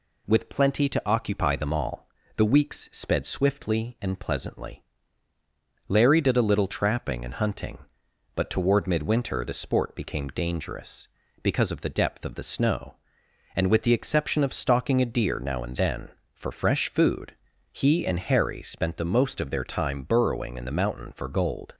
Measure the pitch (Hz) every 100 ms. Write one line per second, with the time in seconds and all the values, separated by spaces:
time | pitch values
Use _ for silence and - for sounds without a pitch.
0 | _ _ - 110 - - 139 - 143 -
1 | 104 113 - 98 73 71 73 78 58 -
2 | _ _ _ - 107 139 147 - - -
3 | - 78 - - 143 - - 110 117 -
4 | 95 95 - 71 - - 57 - _ _
5 | _ _ _ _ _ _ _ _ _ 101
6 | 123 160 139 120 107 104 95 - 104 117
7 | - 60 60 - 107 - - - - _
8 | _ _ _ - 82 - 90 101 92 85
9 | 76 117 117 64 60 - - 113 67 -
10 | 76 76 71 - 85 85 - 52 - -
11 | - _ _ _ 101 - 110 78 76 87
12 | 95 - 71 - - - 117 73 - -
13 | _ _ _ _ _ - 92 110 120 117
14 | - 156 - 151 139 - - 123 - 131
15 | 123 120 98 57 67 65 60 65 92 58
16 | 55 _ _ _ 69 - 95 143 - -
17 | 156 58 - _ _ _ _ - 139 165
18 | - 87 - 127 62 53 - - 82 -
19 | 85 113 135 - 71 71 64 - 76 69
20 | 67 117 101 60 55 62 62 78 101 -
21 | 53 - 67 92 87 53 50